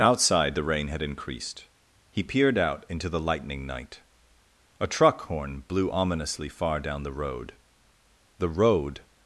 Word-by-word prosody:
Outside 120 +1 +6
the 75 - 0
rain 75 -1 0
had 80 +2 -6
increased. 70 -4 -7 0.4
He - - -2
peered 135 -1 +4
out - - +1
into 85 +1 -5
the 85 -1 -2
lightning 70 -4 -3
night. 65 -2 -10 0.8
A - - 0
truck - - +5
horn 70 -3 -7
blew 95 0 0
ominously 90 -5 -1
far 80 -3 -2
down 70 0 -5
the 70 0 -7
road. 70 -3 -7 0.8
The 90 - 0
road? 80 -6 +3
75 Hz, 150 wpm, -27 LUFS, 70-90 Hz, 0.8 s, Outside